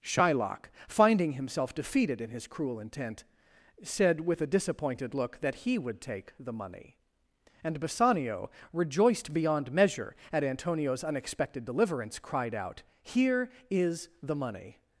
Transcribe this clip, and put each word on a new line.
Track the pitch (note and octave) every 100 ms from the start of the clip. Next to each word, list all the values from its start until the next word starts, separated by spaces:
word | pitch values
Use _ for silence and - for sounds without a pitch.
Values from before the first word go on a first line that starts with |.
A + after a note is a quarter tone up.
Shylock, | - - F3 C#3 G2+ G2+ - - -
finding | - G#3+ A3 D#3+
himself | B2+ C3 - C3
defeated | - - C4+ G#3 A#2+
in | A2+
his | A#2+ -
cruel | - C#3 A2+
intent, | A2 C#3 A#2+ A2 - _ _ _ - -
said, | A3 - F#3 D#3
with | E3+ E3
a | D3
disappointed | F#3+ - - C#3+ B2+ B2+
look, | C#3 B2 -
that | C#3+
he | - A#3+ B3
would | B2 G#2
take | - G2+ - -
the | B2+
money. | A2+ F#2+ F#2 - _ _ _ _ _ _ _
And | D#3+ D#3
Bassanio, | D#3+ - A#3+ G3 B2 G2 G2 - -
rejoiced | E3 E3 C#3+ A#3 A3 -
beyond | D3+ D#3+ D3+ B2
measure | D#3 G3 - G#2+ - -
at | D#3
Antonio's | C#3 C3 F3 E3 C#3+ B2+
unexpected | D#3 C#3+ - - D3 C3
deliverance, | A#2 B2+ G#3+ C#3+ A2 -
cried | - C#3 A#2+
out: | G#2+ F#2 - - _
"Here | - B3 C4 B3+ B3 - -
is | F#3+ F3 E3+ - _
the | C#3
money!" | D3 B2+ G2 F#2+ - _ _